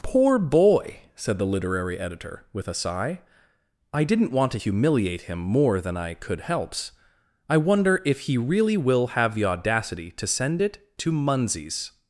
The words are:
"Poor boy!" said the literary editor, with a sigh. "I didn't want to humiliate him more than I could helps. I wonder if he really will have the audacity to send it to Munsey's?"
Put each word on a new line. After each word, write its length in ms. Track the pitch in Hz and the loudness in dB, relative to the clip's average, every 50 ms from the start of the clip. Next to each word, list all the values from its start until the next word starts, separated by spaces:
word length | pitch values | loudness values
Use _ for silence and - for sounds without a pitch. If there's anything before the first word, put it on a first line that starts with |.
| - | -6
"Poor 360 | - - 262 262 269 262 240 | 2 4 4 6 6 4 4
boy!" 600 | 180 139 139 160 185 208 190 123 - - - - - _ _ | 2 4 4 6 8 8 6 4 2 -4 -14 -16 -20 _ _
said 220 | - - - 104 | -8 -4 -4 -2
the 80 | 92 101 | -2 0
literary 540 | 95 98 95 92 92 92 92 90 90 90 87 | 0 0 -2 -2 -2 -2 -2 -2 -4 -4 -6
editor, 460 | 92 90 85 82 - 85 - - - _ - | -6 -8 -8 -10 -14 -14 -16 -16 -20 _ -10
with 140 | 101 92 | -8 -8
a 60 | - 87 | -6 -8
sigh. 480 | - - 87 87 92 104 139 185 180 _ _ _ _ _ _ _ _ _ _ _ _ _ _ - | -6 -6 -6 -4 -4 -4 -4 -6 -8 _ _ _ _ _ _ _ _ _ _ _ _ _ _ -2
"I 100 | 147 156 | 0 2
didn't 280 | 151 220 226 226 - | 2 2 2 2 2
want 200 | 127 131 135 123 - | 2 0 0 0 0
to 40 | |
humiliate 680 | 107 - 110 98 101 127 160 151 123 101 90 87 87 - | -2 -2 0 0 2 2 4 4 2 2 0 -2 -6 -8
him 160 | - 85 87 | -8 -8 -6
more 420 | 87 90 107 139 147 127 101 92 | -2 0 2 4 4 4 2 0
than 160 | 87 92 87 | -2 -4 -6
I 160 | 87 85 85 85 | -4 -6 -8 -10
could 280 | - - - 92 82 | -12 -6 -6 -6 -6
helps. 520 | - - 170 151 87 - - - - - - _ _ _ _ _ _ _ _ _ _ - | -4 -6 -4 -4 -6 -6 -8 -10 -12 -12 -16 _ _ _ _ _ _ _ _ _ _ 0
I 80 | 147 | 2
wonder 440 | 160 156 180 202 202 196 190 185 - - | 2 4 4 2 4 4 2 2 2 2
if 160 | 147 135 - | 0 -2 0
he 160 | - - 135 | -2 -2 0
really 400 | 120 117 127 175 208 220 214 220 | 0 0 0 2 2 2 2 2
will 300 | 196 139 127 127 123 123 | 2 2 2 2 2 2
have 280 | 120 - 123 117 113 110 | 0 0 0 0 0 0
the 120 | 110 104 | 0 0
audacity 680 | 95 90 87 87 107 113 113 110 - - 87 82 87 | 0 0 -2 -2 0 0 0 -2 -4 -10 -10 -12 -14
to 160 | _ - - | _ -8 -6
send 340 | 98 - - 127 143 165 175 | -6 -4 -2 -2 -2 0 -2
it 380 | 196 208 202 - _ _ _ - | -2 -4 -4 -10 _ _ _ -6
to 140 | - 165 | -4 -2
Munsey's?" 800 | 160 151 143 139 139 131 123 104 - 85 73 80 - - - - _ _ _ | 0 0 0 0 0 0 0 -2 -2 -6 -8 -10 -10 -10 -10 -12 _ _ _